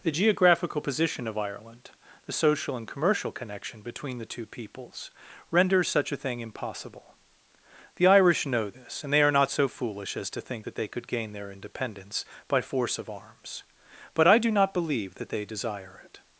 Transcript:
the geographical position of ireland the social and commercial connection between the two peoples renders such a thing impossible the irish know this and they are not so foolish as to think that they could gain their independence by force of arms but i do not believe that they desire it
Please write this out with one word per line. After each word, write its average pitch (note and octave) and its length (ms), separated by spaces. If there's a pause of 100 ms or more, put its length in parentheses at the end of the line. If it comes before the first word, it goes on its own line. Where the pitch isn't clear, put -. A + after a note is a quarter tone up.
the E3+ 80
geographical F3 680
position C#3+ 480
of G#2+ 100
ireland G#2+ 540 (340)
the - 60
social C#3+ 460
and A2+ 100
commercial C#3+ 460
connection G#2 480
between B2 380
the A#2 60
two A2 220
peoples - 640 (400)
renders F#3 380
such D3 240
a C#3 40
thing B2 220
impossible A2+ 760 (840)
the F3 100
irish F#3 400
know A2+ 240
this - 320
and C#3 100
they D3 100
are D3 100
not C#3 180
so C#3+ 160
foolish G2+ 500
as G2+ 140
to A#2+ 100
think A2 260
that A2+ 100
they A2+ 120
could A#2 220
gain A2+ 240
their G2+ 180
independence G2+ 760 (200)
by C3+ 140
force B2 380
of G#2+ 100
arms G#2+ 560 (500)
but D#3+ 140
i G#3+ 100
do A3+ 140
not G3 220
believe C#3+ 400
that - 160
they G#2+ 160
desire G2+ 580
it - 160 (200)